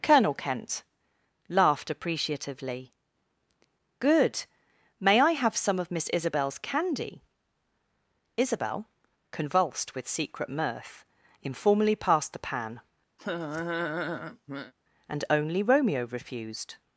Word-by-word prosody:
Colonel 275 - +7
Kent 130 -2 -4 0.6
laughed 165 -5 +4
appreciatively. 140 -6 -4 1.1
"Good! 305 +5 +4 0.5
May 200 +5 +7
I 315 +4 +7
have 250 -8 +1
some 200 -2 +2
of 180 -1 -4
Miss 165 -3 -1
Isabel's 150 -5 0
candy?" 305 +1 -3 1.1
Isabel, 230 -3 -1 0.4
convulsed 160 0 0
with - - -8
secret - - -2
mirth, - - -5 0.4
informally 205 +10 +3
passed 155 -7 +2
the - - -10
pan, 115 +1 -6 2.3
and 150 -1 -4
only 155 +5 +2
Romeo 225 - +4
refused. 120 -2 -8
170 Hz, 90 wpm, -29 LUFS, 140-215 Hz, 2.3 s, Colonel